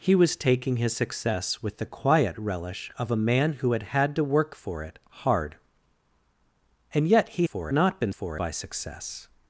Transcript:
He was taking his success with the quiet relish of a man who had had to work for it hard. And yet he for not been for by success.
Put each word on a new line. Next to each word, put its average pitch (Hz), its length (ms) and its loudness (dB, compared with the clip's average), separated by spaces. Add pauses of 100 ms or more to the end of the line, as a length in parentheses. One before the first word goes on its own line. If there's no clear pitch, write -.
He 190 120 6
was 180 200 4
taking 127 420 0
his 117 200 0
success - 640 -4
with 107 180 -6
the 110 60 -4
quiet 135 540 0
relish 92 580 -6
of 117 140 -4
a 117 60 2
man 127 380 2
who 123 180 0
had 113 100 -2
had 139 320 0
to 156 80 0
work 147 320 0
for 82 260 -8
it 78 160 -12 (120)
hard. 82 480 -2 (1400)
And 156 140 2
yet 220 220 4
he 175 160 0
for 87 300 -4
not 175 260 2
been 101 140 -2
for 87 280 -6
by 82 140 -2
success. - 760 -12 (240)